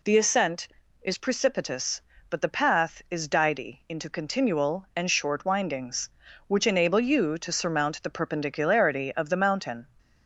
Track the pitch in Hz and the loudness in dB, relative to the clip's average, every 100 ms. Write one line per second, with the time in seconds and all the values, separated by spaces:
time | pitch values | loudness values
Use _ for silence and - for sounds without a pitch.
0 | - 214 214 254 180 170 - - _ _ | 6 4 6 2 2 -2 -12 -18 _ _
1 | - 180 - 240 262 190 - 131 - - | -6 -4 -4 0 0 0 -6 -6 -6 -8
2 | _ - - 160 170 - 285 180 165 - | _ -20 -10 -4 -2 0 2 2 0 -6
3 | - 175 151 170 156 147 117 139 _ 160 | -8 -8 0 2 2 0 -8 -16 _ -10
4 | 156 - 156 247 262 156 143 180 - 175 | -8 -8 -6 0 0 2 0 -2 -6 -4
5 | 175 - 147 147 185 196 185 135 127 - | 0 0 0 -2 0 0 0 -6 -6 -8
6 | - _ - - _ 202 233 185 170 202 | -10 _ -20 -20 _ 2 4 4 4 4
7 | 247 294 160 160 - - 180 156 147 156 | 2 2 2 -2 -4 -4 -2 0 0 -2
8 | - - 160 151 147 147 151 220 175 135 | -8 -6 -4 -2 -4 -2 2 4 2 0
9 | 135 - 151 180 196 196 139 117 120 _ | -4 -4 -2 0 2 0 -4 -10 -12 _
10 | _ _ | _ _